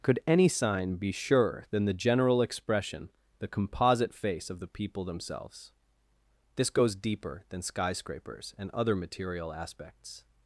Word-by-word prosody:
Could 130 -5 +3
any 175 +3 +8
sign 95 - 0
be 100 +2 -3
surer - - +2
than 105 -1 +1
the 100 - +2
general 125 +5 +4
expression, 115 - -2 0.3
the - - -6
composite 120 +4 +2
face - - -4
of 90 0 -10
the 95 - -10
people 100 0 -7
themselves? 85 -2 -10 0.8
This 130 -1 +2
goes 115 -5 +3
deeper 105 +1 -6
than 90 - -9
skyscrapers - - -5
and 100 -1 -8
other 115 -2 +1
material 90 -2 -6
aspects. 80 -6 -12
100 Hz, 145 wpm, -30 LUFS, 90-120 Hz, 0.8 s, any